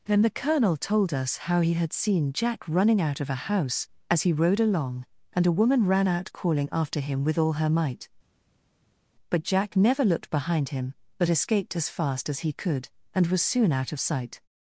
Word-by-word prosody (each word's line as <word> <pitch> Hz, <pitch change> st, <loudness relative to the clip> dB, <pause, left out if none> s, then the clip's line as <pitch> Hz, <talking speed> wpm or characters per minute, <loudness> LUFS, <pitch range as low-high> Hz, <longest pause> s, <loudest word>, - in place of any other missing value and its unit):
Then 210 Hz, 0 st, +3 dB
the 225 Hz, -, +3 dB
Colonel 250 Hz, -, +1 dB
told 200 Hz, +1 st, 0 dB
us 130 Hz, -2 st, 0 dB
how 175 Hz, 0 st, 0 dB
he 170 Hz, 0 st, +2 dB
had 165 Hz, -1 st, -2 dB
seen 170 Hz, -10 st, +2 dB
Jack 235 Hz, +5 st, -3 dB
running 195 Hz, +7 st, +3 dB
out 150 Hz, -5 st, -2 dB
of 145 Hz, -, -5 dB
a 135 Hz, -, -1 dB
house, 145 Hz, -, -1 dB, 0.2 s
as 170 Hz, -2 st, +3 dB
he 175 Hz, -, +2 dB
rode 170 Hz, +6 st, +2 dB
along, 145 Hz, -, -1 dB, 0.3 s
and 180 Hz, 0 st, +1 dB
a 175 Hz, -, +4 dB
woman 225 Hz, +6 st, +3 dB
ran 190 Hz, +1 st, +3 dB
out 180 Hz, 0 st, -2 dB
calling 150 Hz, -5 st, -1 dB
after 160 Hz, -2 st, -2 dB
him 135 Hz, -1 st, -3 dB
with 155 Hz, +2 st, -1 dB
all 160 Hz, -1 st, +2 dB
her 155 Hz, +1 st, -1 dB
might, 155 Hz, -5 st, -2 dB, 1.2 s
but 170 Hz, -3 st, 0 dB
Jack 195 Hz, +2 st, -1 dB
never 250 Hz, +8 st, +4 dB
looked 180 Hz, -8 st, 0 dB
behind 150 Hz, -1 st, -1 dB
him, 130 Hz, -2 st, -5 dB, 0.2 s
but 175 Hz, -2 st, +2 dB
escaped 180 Hz, -, +1 dB
as 165 Hz, -3 st, +1 dB
fast 140 Hz, -4 st, -3 dB
as 140 Hz, -2 st, -2 dB
he 160 Hz, -, -2 dB
could, 140 Hz, -4 st, -4 dB, 0.2 s
and 185 Hz, -3 st, +2 dB
was 180 Hz, 0 st, +2 dB
soon 225 Hz, -, +3 dB
out 130 Hz, -1 st, -2 dB
of 150 Hz, -, -6 dB
sight. 130 Hz, -5 st, -2 dB
170 Hz, 205 wpm, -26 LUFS, 145-195 Hz, 1.2 s, a